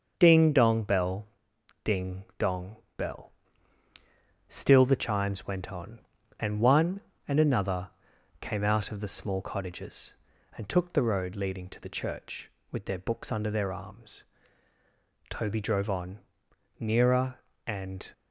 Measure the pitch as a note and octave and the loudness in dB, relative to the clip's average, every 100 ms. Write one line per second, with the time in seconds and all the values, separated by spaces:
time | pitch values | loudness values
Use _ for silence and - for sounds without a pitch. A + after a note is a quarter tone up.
0 | _ _ E3+ D#3+ D#3+ C3+ A#2 A2+ G2+ G2 | _ _ 8 8 6 6 4 4 0 0
1 | F2+ F#2+ G#2 _ _ _ - _ - F#2+ | 0 -4 -8 _ _ _ -20 _ -4 -2
2 | F#2 F#2 - _ G2+ F#2 F#2 A2 _ - | -2 -8 -12 _ -2 -2 -8 -14 _ -8
3 | F2 - - _ _ _ _ _ _ - | -8 -8 -18 _ _ _ _ _ _ -20
4 | _ _ _ _ _ - - C3+ B2+ C3+ | _ _ _ _ _ -4 6 6 6 2
5 | - G2+ G2+ G2 - G2 - F#2 E2+ A2+ | 0 -2 -2 -4 -6 -8 -6 -10 -10 -16
6 | _ _ _ - G#2+ G#2 A#2 D3 E3 G3 | _ _ _ -6 -4 2 4 4 2 -4
7 | _ _ - C#3+ D#3 A#2 G2 F2+ F2+ _ | _ _ -2 2 4 2 0 -2 -6 _
8 | _ _ _ _ - G#2 G#2 G#2+ - G#2 | _ _ _ _ -6 -2 2 0 -2 -6
9 | G#2 - G#2 F#2+ - G2+ F2+ - F#2 - | -2 -2 -2 -4 -4 -6 -6 -10 -10 -10
10 | - _ _ _ _ - G#2 F3+ F3 - | -12 _ _ _ _ -12 0 0 0 -2
11 | A#2 G2+ F#2 F#2+ G2 F#2+ F2+ - G2 - | 0 0 -2 -4 -4 -4 -10 -12 -10 -6
12 | G#2+ D2+ - - - _ _ A2+ - F#2 | -6 -8 -12 -14 -16 _ _ -8 -4 -4
13 | - - - A2 G#2+ G#2+ G2 F#2 G2 A2+ | -4 -4 -2 -2 -2 -2 -2 -4 -10 -16
14 | A2 - - _ _ _ _ _ _ _ | -14 -14 -16 _ _ _ _ _ _ _
15 | _ _ _ - G#2+ A2 - G2+ G2+ F#2 | _ _ _ -6 -2 -2 0 0 0 -2
16 | F2+ G2+ _ _ _ _ _ _ A2 A2+ | -4 -12 _ _ _ _ _ _ 0 4
17 | B2 B2+ C3 - _ _ - G2+ F#2+ F#2+ | 4 2 0 -8 _ _ -8 -8 -6 -8
18 | - - _ | -12 -18 _